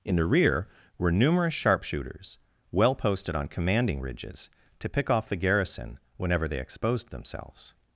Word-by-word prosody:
In 95 - -1
the 80 -2 +3
rear - - +4 0.3
were 90 -1 +1
numerous 160 - +4
sharpshooters, 85 - -1 0.3
well 115 +9 +4
posted 100 -7 -2
on 70 -2 -2
commanding 95 - 0
ridges, 65 -2 -9 0.3
to - - -5
pick 140 - -2
off 110 -1 +2
the - - -1
garrison 95 -7 0 0.2
whenever 85 -3 0
they 70 -3 -4
exposed 110 - -3
themselves. - - -9
95 Hz, 150 wpm, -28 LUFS, 80-110 Hz, 0.3 s, rear